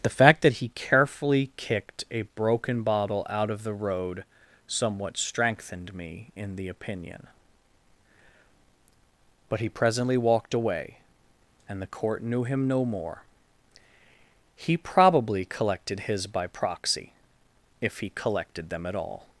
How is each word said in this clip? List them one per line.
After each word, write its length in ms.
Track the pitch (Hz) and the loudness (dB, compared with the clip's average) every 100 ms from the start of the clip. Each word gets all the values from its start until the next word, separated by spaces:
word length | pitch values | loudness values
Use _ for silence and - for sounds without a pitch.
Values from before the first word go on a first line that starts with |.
The 60 | 110 | -2
fact 320 | - 135 160 | 8 8 8
that 120 | 156 | 4
he 160 | 117 120 | 2 -8
carefully 800 | - - 135 139 - 143 139 135 - | -8 4 4 4 0 2 2 0 -6
kicked 480 | - 107 - - - | -2 -2 -2 -16 -8
a 120 | 117 107 | -6 -6
broken 460 | - 110 117 - 120 | -2 0 2 0 -2
bottle 460 | 110 107 101 101 - | 0 0 0 -2 -2
out 220 | 107 107 | -2 -2
of 120 | 107 | -2
the 100 | 110 | -6
road 500 | 101 104 92 90 90 - _ - _ | -4 -2 -2 -4 -8 -14 _ -20 _
somewhat 520 | - - 113 98 98 - | -8 -2 -2 -2 -6 -4
strengthened 760 | - - 117 107 - 90 87 | -4 0 0 0 -10 -12 -12
me 380 | 92 85 90 110 | -12 -12 -12 -16
in 200 | - 101 | -10 -10
the 140 | 95 92 | -6 -8
opinion. 580 | 90 - 95 85 - - _ _ _ _ _ _ _ _ _ - _ _ _ _ _ _ _ _ _ _ _ _ | -8 -10 -10 -10 -16 -20 _ _ _ _ _ _ _ _ _ -20 _ _ _ _ _ _ _ _ _ _ _ _
But 120 | 110 | -4
he 100 | 113 | -2
presently 480 | - 117 113 123 127 | 2 2 2 0 2
walked 380 | 117 113 - | 4 2 2
away, 420 | 120 113 85 - - _ _ _ _ _ _ - | -2 0 -2 -6 -16 _ _ _ _ _ _ -12
and 120 | 98 | -10
the 60 | 95 | -10
court 360 | - 110 107 | -4 -2 -2
knew 200 | 117 120 | -2 -2
him 240 | 120 135 131 | -2 0 0
no 160 | 131 | 0
more. 400 | 123 101 82 - - _ _ _ _ - _ _ - _ _ _ _ | 0 -2 -6 -10 -18 _ _ _ _ -20 _ _ -20 _ _ _ _
He 200 | _ - | _ -2
probably 680 | 165 - - 185 160 113 98 | -2 2 8 8 8 2 -4
collected 560 | 92 - 107 92 - 98 | -4 -2 0 0 -4 -6
his 240 | - 101 | -4 -4
by 220 | 98 98 90 | -2 -4 -6
proxy 680 | - 95 87 - - - _ _ _ _ _ _ _ | -4 -4 -2 -4 -4 -6 _ _ _ _ _ _ _
if 200 | 110 - | -6 -4
he 120 | 101 | -10
collected 560 | - 113 98 82 - 82 | -4 -2 -2 -4 -12 -8
them 160 | 85 87 | -8 -6
at 80 | |
all. 320 | 95 82 50 - _ | -6 -8 -12 -18 _